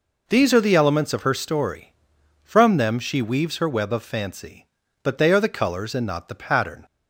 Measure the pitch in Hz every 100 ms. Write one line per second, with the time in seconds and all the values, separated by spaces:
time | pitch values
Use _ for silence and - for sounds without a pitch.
0 | _ _ _ 233 277 240 208 175 147 151
1 | 147 117 131 131 - 156 117 82 - _
2 | _ _ _ _ _ 208 233 175 110 117
3 | - 143 110 131 160 - 165 113 104 117
4 | - 117 98 - - - _ _ _ _
5 | 143 - 156 202 220 - 98 87 110 131
6 | 113 85 - 95 - 135 95 - - _